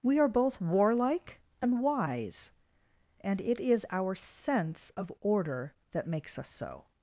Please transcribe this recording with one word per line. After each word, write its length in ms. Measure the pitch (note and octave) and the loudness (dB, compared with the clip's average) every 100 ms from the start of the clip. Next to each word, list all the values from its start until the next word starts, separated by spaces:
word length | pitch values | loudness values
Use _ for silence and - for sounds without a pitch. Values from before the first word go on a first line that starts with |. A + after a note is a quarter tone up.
We 140 | B3 C#4+ | 4 4
are 100 | C#4+ | 4
both 320 | A#3+ C4 - | 4 2 0
warlike 800 | E3+ F#3+ G#3 A#3+ B3 E4 - - _ _ | 2 4 6 4 2 0 -4 -20 _ _
and 200 | B3 B3 | 0 2
wise, 720 | C4+ C#4+ D#3 B2 G#2 - - _ _ _ _ _ _ _ | 2 0 0 -2 -6 -8 -14 _ _ _ _ _ _ _
and 220 | G3 G3 | -4 -2
it 180 | A3+ A#3 | 0 0
is 260 | B3+ A#3 - | 2 2 2
our 240 | F#3 F#3+ | -2 -2
sense 800 | F#3+ - - - C4 D#3+ E3 - | -4 -8 -8 0 0 0 -6 -10
of 160 | - F#3 - | -10 -10 -4
order 520 | G3+ G#3 D#3 B2+ C#3 _ _ | 2 2 2 -4 -6 _ _
that 160 | - - | -4 -2
makes 320 | D#3+ - - | -4 -4 -10
us 100 | - | -10
so. 360 | - C2 C2 _ _ | -10 -10 -10 _ _